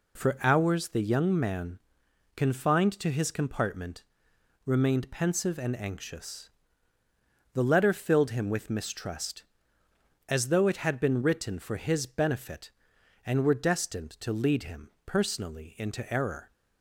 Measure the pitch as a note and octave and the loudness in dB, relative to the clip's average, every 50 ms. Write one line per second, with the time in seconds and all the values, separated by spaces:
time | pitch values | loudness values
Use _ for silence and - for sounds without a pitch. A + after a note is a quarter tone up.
0 | _ _ _ - - C3 C3 - - B2+ C#3 D#3 E3 E3+ E3+ E3+ E3 - - A#2 | _ _ _ 0 0 0 0 2 4 6 6 6 6 4 2 0 -2 -2 -2 -2
1 | G#2 G#2 A#2 C#3 E3 F#3 F#3+ E3+ B2+ G2+ F#2+ F2+ F2 F2 F2+ - _ _ _ _ | 2 2 2 2 4 2 2 2 0 0 -2 -2 -4 -6 -8 -12 _ _ _ _
2 | _ _ _ _ _ _ _ - C#3+ C3+ B2+ C3 - D3+ D3+ E3 F#3+ G3+ G3 - | _ _ _ _ _ _ _ 0 0 0 0 0 2 2 4 4 4 2 0 0
3 | - E3+ C3 D3 D#3+ - - - D3 C3+ - - A#2+ G2+ - F#2 F2 E2+ E2+ - | -4 -2 0 0 -2 -2 -2 -4 -4 -4 0 -2 -2 -2 -2 -6 -8 -10 -10 -14
4 | _ _ _ _ _ _ _ _ _ _ _ _ _ C3+ C3 C3 C3 C3+ C3 C3 | _ _ _ _ _ _ _ _ _ _ _ _ _ 0 2 2 4 4 2 0
5 | B2+ - - - E3 F3 F3 - - F#3 E3+ D#3 B2+ A#2+ B2 B2 G#2 G2 F#2 F2 | -2 -4 -4 -2 -2 0 0 0 -2 -4 -4 -2 -4 -4 -4 -4 -6 -6 -6 -8
6 | - - - - - - - - - _ _ _ _ _ _ _ _ _ _ _ | -10 -12 -12 -12 -12 -14 -14 -14 -16 _ _ _ _ _ _ _ _ _ _ _
7 | _ _ _ _ _ _ _ _ _ _ _ B2+ B2+ B2+ D3+ F3+ G3 G#3 F#3 - | _ _ _ _ _ _ _ _ _ _ _ 0 2 4 4 6 4 4 2 0
8 | - - D#3+ D3+ D3 B2 A#2 B2 G#2+ G2+ G#2+ A2 - - A2+ G#2+ - - - - | 0 4 4 4 4 4 0 -2 -2 0 -2 -2 -2 -4 -4 -4 -4 -6 -10 -8
9 | - G2 E2 D#2 - - - - _ _ _ _ _ _ _ _ _ _ _ _ | -8 -10 -8 -6 -8 -10 -10 -14 _ _ _ _ _ _ _ _ _ _ _ _
10 | _ _ _ _ _ - C3+ C3+ A#2+ C3 D#3+ F3+ G3 G3 F3+ - - E3 C#3+ B2 | _ _ _ _ _ -2 -2 -2 2 2 4 4 4 4 2 0 -2 -2 0 2
11 | D3 C#3 C3 B2 A#2+ D#3 - - - - F#2+ F2 - - A2 F#2+ - D3+ E3 D3+ | 2 2 2 4 2 2 0 0 -4 -8 -8 -8 -6 -6 -6 -4 0 -2 0 0
12 | C3 - _ - D3+ D#3 C3+ - - - E2 - - - _ _ _ _ _ _ | -2 -6 _ 0 0 0 0 -2 -4 -12 -14 -14 -14 -20 _ _ _ _ _ _
13 | _ _ _ _ _ B2 B2 C3+ C3+ C#3+ D3 C3 C3+ E3 F3 E3+ - - - F2+ | _ _ _ _ _ 0 0 2 4 4 2 4 2 0 0 0 -2 -6 -6 -8
14 | D#2+ D#2 - _ - A#2+ A2 G#2+ A#2+ C#3+ D3 B2+ - E2 E2+ D2 D2+ - _ _ | -8 -10 -14 _ -4 -4 -2 2 2 2 2 2 -2 -8 -14 -14 -16 -20 _ _
15 | _ - - F#3+ G3+ - - - G2+ E2+ D#2 D#2+ D#2 D#2+ - - G#2+ G#2+ G#2+ - | _ -2 0 0 0 0 -4 -6 -8 -8 -8 -12 -14 -16 -10 -6 -6 -6 -6 -6
16 | A#2 - A#2+ C3 C#3 G#2 D2+ C#2+ - _ _ _ _ _ _ _ | -8 -4 -2 -2 -2 -2 -4 -8 -12 _ _ _ _ _ _ _